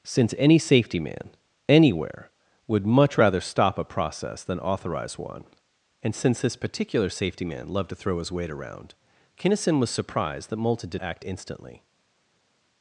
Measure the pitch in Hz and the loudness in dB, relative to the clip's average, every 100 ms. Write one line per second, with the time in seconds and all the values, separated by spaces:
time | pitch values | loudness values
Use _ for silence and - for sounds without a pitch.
0 | - - 117 - 143 160 - 131 110 87 | -2 2 2 4 6 6 8 4 4 -4
1 | 71 50 - _ _ _ - 151 156 82 | -4 -10 -14 _ _ _ 4 8 8 4
2 | 55 - - _ _ _ - 107 101 127 | -6 -10 -20 _ _ _ -2 0 4 4
3 | 143 - 107 92 - - 101 90 82 - | 4 6 4 4 -2 2 2 0 -6 -4
4 | 78 - 60 - - 90 90 95 90 73 | -4 -6 -10 -10 -8 -6 -4 -4 -4 -6
5 | 60 - - - - _ _ _ _ _ | -8 -10 -12 -12 -18 _ _ _ _ _
6 | 113 - 135 117 123 - - - - - | -6 0 0 0 -2 -4 -10 -8 -4 -2
7 | 92 - 95 - 90 67 71 98 90 92 | -2 -2 -6 -4 -8 -8 -6 -6 -6 -8
8 | 101 87 85 90 85 71 62 50 - - | -4 -4 -4 -8 -8 -10 -12 -14 -18 -20
9 | _ _ _ _ 180 208 - 151 120 - | _ _ _ _ 0 0 2 2 2 -2
10 | 101 - 85 71 - 110 117 117 90 92 | -4 -4 -4 -6 -8 -4 -2 -2 -6 -8
11 | 90 85 - 92 - - 64 60 _ _ | -8 -8 -10 -10 -10 -14 -14 -20 _ _
12 | _ _ _ _ _ _ _ _ | _ _ _ _ _ _ _ _